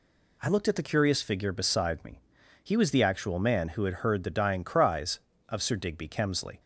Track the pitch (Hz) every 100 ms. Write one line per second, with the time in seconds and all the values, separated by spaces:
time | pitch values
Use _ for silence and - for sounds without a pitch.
0 | _ _ _ _ 131 202 208 202 147 151
1 | 147 139 - 98 101 87 - 110 85 80
2 | - 58 _ _ _ _ - 214 175 135
3 | 101 92 104 87 110 110 82 110 98 92
4 | 113 104 90 87 101 95 87 165 135 80
5 | 76 - _ _ _ 107 - 110 95 80
6 | 80 - 101 90 50 -